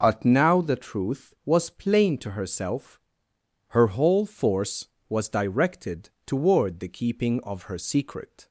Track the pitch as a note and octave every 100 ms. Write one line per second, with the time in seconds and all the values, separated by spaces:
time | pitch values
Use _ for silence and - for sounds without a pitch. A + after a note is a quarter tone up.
0 | A2+ G#2 B2 B2+ D#3+ F3+ E3 B2+ - G#2
1 | F#2+ C#3 _ _ - E3 E3+ - G3 G#3
2 | G3+ - G#2+ G2 F#2 - F#2 B2+ - _
3 | _ _ _ _ _ _ _ B2 A2+ G2
4 | D#3+ F#3+ G#3 - A#2 F#2+ G2+ - - _
5 | _ A2 G#2 G#2+ G2+ G2+ F3+ - - E2+
6 | - _ - C3+ E3 F3+ G2+ F2 F#2 -
7 | A#2+ A2+ A#2+ A#2+ G2+ G2 - F#2 - C#3+
8 | C#3+ - - _ -